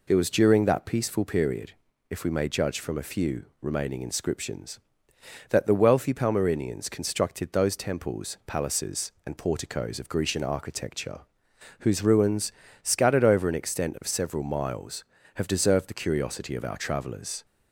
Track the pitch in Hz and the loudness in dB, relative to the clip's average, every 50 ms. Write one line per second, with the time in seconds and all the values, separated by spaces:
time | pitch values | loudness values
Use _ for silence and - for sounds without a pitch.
0 | _ - 98 92 90 - - - 110 107 110 107 104 98 87 - _ - - 117 | _ 4 4 4 4 2 4 6 6 8 8 6 6 4 2 0 _ -4 -4 -2
1 | 117 - - 110 101 - - 92 80 69 62 53 50 - - _ _ _ _ _ | -2 -2 -2 -2 -2 0 0 0 0 0 -2 -4 -8 -12 -18 _ _ _ _ _
2 | _ _ 92 - - 87 80 78 73 76 - - 80 71 - - - - 78 76 | _ _ -10 -4 -4 -2 0 0 -2 -2 0 0 0 0 -2 -6 -6 -6 -6 -6
3 | 69 - - 101 90 76 65 58 - _ _ _ - 73 76 73 71 67 65 64 | -6 -6 -4 -2 -2 -2 -2 -6 -10 _ _ _ -6 -4 -2 -2 -2 -4 -6 -8
4 | 64 60 - - - - - - - - 50 50 50 - - _ _ _ _ _ | -8 -6 -8 -4 -4 -4 -4 -4 -6 -10 -10 -12 -12 -16 -18 _ _ _ _ _
5 | _ _ _ _ - - - - - _ - 104 - 107 104 98 107 113 127 131 | _ _ _ _ -20 -20 -20 -20 -6 _ 2 2 4 4 4 6 6 6 6 4
6 | - 139 127 - 127 110 110 101 95 90 80 76 67 62 58 50 - - - - | 2 -2 -2 0 0 0 2 2 2 2 2 0 -2 -6 -8 -8 -10 -10 -8 -8
7 | 85 - - - 92 87 - - 90 85 - 95 95 98 - - - 101 92 85 | -8 -6 0 0 0 0 0 -6 -8 -2 2 2 2 2 0 -2 -6 -6 -6 -4
8 | - 71 58 53 52 - - _ _ - - 78 73 73 - - - 50 50 - | -4 -6 -6 -6 -8 -10 -12 _ _ -6 -4 -4 -2 -2 -2 -4 -4 -4 -6 -6
9 | - - _ _ _ - - - - 87 82 - - - - 73 60 57 57 - | -8 -8 _ _ _ -12 -12 -4 -2 -2 -2 -2 -4 -6 -6 -6 -4 -4 -6 -10
10 | 65 - - 82 78 - - - 73 65 71 71 - - - - - - - - | -10 -4 -2 0 0 0 -2 -2 -2 -2 -4 -4 -6 -8 -8 -8 -10 -8 -8 -10
11 | - - 50 - - _ _ _ _ _ _ _ - - - _ - 113 101 92 | -10 -10 -12 -12 -16 _ _ _ _ _ _ _ -20 -20 -20 _ 2 2 2 4
12 | 101 110 110 107 104 101 104 107 - - _ - - - - _ _ - - - | 4 6 6 6 6 4 2 0 -4 -6 _ -16 -20 -20 -20 _ _ -4 2 4
13 | 123 123 135 135 120 113 104 98 92 87 82 76 - - - - 87 80 - - | 4 4 6 6 6 6 6 6 4 0 -2 -2 -4 -4 -2 -2 -2 -2 -4 -6
14 | - - - - 90 82 - 76 71 71 71 73 69 65 62 50 50 - - - | -8 -6 -4 -4 -4 -2 -4 -4 -4 -2 -2 -2 -2 -2 -4 -6 -8 -12 -14 -14
15 | - _ _ _ _ - _ - 98 - 98 90 - 101 98 95 92 - - - | -14 _ _ _ _ -14 _ -6 -2 -2 0 2 4 4 4 4 2 -2 -12 -6
16 | - 87 78 73 67 60 - - - - 67 58 58 58 50 50 - - 73 69 | -2 -2 0 0 -2 -4 -6 -10 -8 -6 -6 -6 -6 -6 -8 -8 -4 -4 -4 -4
17 | 62 65 53 50 - - - - _ _ _ _ _ _ | -4 -6 -12 -10 -10 -10 -12 -12 _ _ _ _ _ _